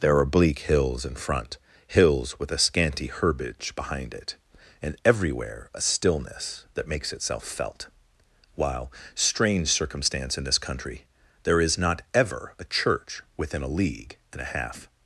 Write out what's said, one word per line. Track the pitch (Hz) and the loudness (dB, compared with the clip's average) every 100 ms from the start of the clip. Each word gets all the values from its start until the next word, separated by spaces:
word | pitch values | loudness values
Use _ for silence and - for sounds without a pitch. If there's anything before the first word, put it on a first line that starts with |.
There | 76 73 | 6 6
are | |
bleak | 69 87 85 71 | 6 6 6 4
hills | - 76 65 62 | 2 4 4 -2
in | 67 | -6
front | 62 - 69 57 - _ _ | -6 -4 -4 -4 -18 _ _
hills | _ - 85 69 60 - | _ 6 6 6 -2 -8
with | 71 | -6
a | - | 0
scanty | - 87 82 73 | 2 2 0 0
herbage | - - 87 67 64 - - | -6 0 0 0 -6 -8 -10
behind | - - 69 60 | -8 -6 -6 -8
it, | - - - _ - - _ | -10 -12 -14 _ -20 -20 _
and | 76 78 | -8 2
everywhere | 113 113 85 60 53 55 - | 4 4 2 -2 -6 -10 -14
a | - | -4
stillness | - - 95 78 62 - - - - | -2 2 2 2 -4 -10 -10 -12 -10
that | - 78 | -8 -4
makes | 76 - | -6 -6
itself | - - 57 | -6 -6 -6
felt: | - - 58 - - _ _ _ _ _ _ | -8 -6 -6 -6 -16 _ _ _ _ _ _
while, | - 71 64 62 - - | -4 -2 -2 -8 -14 -14
strange | - - - 110 95 78 | -2 -2 2 2 4 2
circumstance | - 76 71 69 69 64 67 | 0 -2 -2 -2 -2 -4 -4
in | |
this | 67 - | -2 -2
country! | - 64 - - _ _ _ _ | -2 -8 -8 -12 _ _ _ _
there | - 85 | 2 2
is | 82 - | 4 2
not | 87 85 - | 0 -2 0
ever | 120 117 - - - | 2 2 -2 -10 -16
a | |
church | 92 - - 82 - - _ - | -6 -2 0 0 -4 -14 _ -6
within | 76 80 | -4 -4
a | 65 | -4
league | 78 90 55 52 - _ | 0 0 -2 -14 -20 _
and | - | -12
a | 64 - | -6 -6
half. | 58 - - _ | -6 -10 -18 _